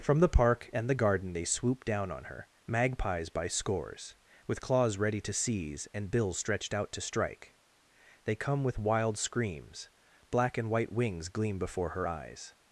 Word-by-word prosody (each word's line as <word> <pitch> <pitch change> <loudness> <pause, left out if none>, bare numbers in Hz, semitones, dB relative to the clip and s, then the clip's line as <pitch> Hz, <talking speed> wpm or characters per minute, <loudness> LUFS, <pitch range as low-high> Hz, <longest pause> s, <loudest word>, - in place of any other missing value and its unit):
From 145 +1 +4
the 180 - +9
park 120 -7 +4
and 115 - -1
the 140 - +5
garden 95 -7 +2
they 85 0 -3
swoop 125 +8 +1
down 100 -4 -1
on - - -8
her, - - -12 0.2
magpies 115 -8 0
by - - -3
scores, - - -3 0.3
with - - -2
claws 125 -5 +3
ready 105 +1 +1
to 105 +1 -5
seize 85 -12 -1
and 105 -2 -6
bills 100 -7 +1
stretched - - -1
out - - -2
to - - -5
strike. - - -3 0.7
They 110 - +1
come 140 +3 -1
with 125 -3 0
wild 110 0 +2
screams. 105 -11 -3 0.4
Black 125 +1 +2
and 115 -2 -2
white 115 +1 +1
wings 95 -7 -1
gleam 105 0 -2
before 90 -2 -2
her 90 -1 -2
eyes. 70 -8 -8
110 Hz, 180 wpm, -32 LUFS, 90-120 Hz, 0.7 s, the